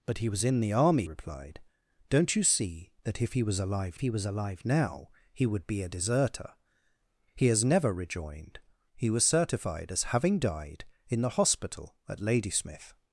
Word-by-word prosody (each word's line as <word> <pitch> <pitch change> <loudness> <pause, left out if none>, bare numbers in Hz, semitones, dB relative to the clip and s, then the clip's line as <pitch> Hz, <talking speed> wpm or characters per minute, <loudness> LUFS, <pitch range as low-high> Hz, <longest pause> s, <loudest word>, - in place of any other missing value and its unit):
"But 120 - -4
he 115 +1 -2
was 105 0 -1
in 125 0 +2
the 105 -2 -1
army," 145 - +4
replied. 80 -3 -13 0.5
"Don't 155 +9 +3
you 215 - +2
see 95 - +2
that 115 +1 -6
if 115 - -2
he 125 -2 +1
was 105 -3 -1
alive 95 - -5
he 130 - -1
was 110 -3 -3
alive 100 -2 -6
now, 145 +5 0 0.2
he 130 - 0
would 105 -2 -4
be 105 -3 -4
a 90 - -8
deserter. 115 +9 -1 0.8
He 130 - +3
has 115 0 +4
never 160 - +3
rejoined. 80 -4 -10 0.4
He 115 - -2
was 115 +1 +4
certified 165 - +1
as 95 - +1
having 175 +12 +1
died 75 - -5 0.2
in 120 -1 -1
the 125 - 0
hospital 200 - +1
at - - -10
Ladysmith!" 105 -4 -2
110 Hz, 180 wpm, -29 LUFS, 95-125 Hz, 0.8 s, army